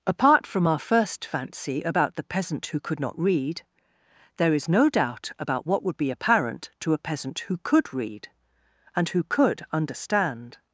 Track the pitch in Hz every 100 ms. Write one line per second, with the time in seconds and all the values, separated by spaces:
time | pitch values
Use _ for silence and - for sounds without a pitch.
0 | - 180 269 302 - 202 165 151 - 233
1 | 208 - - 139 131 - - 135 160 165
2 | 147 - - 190 185 151 - 147 - 151
3 | 131 - 180 170 135 170 _ _ _ _
4 | _ _ _ - 165 151 160 185 294 226
5 | 127 117 - - 147 131 156 196 190 -
6 | 139 123 - 226 120 127 - _ 165 156
7 | - 151 135 - - 175 - 311 - 131
8 | 107 104 - _ _ _ _ _ _ -
9 | 170 180 - - 254 - - 160 156 -
10 | - 208 175 117 120 - _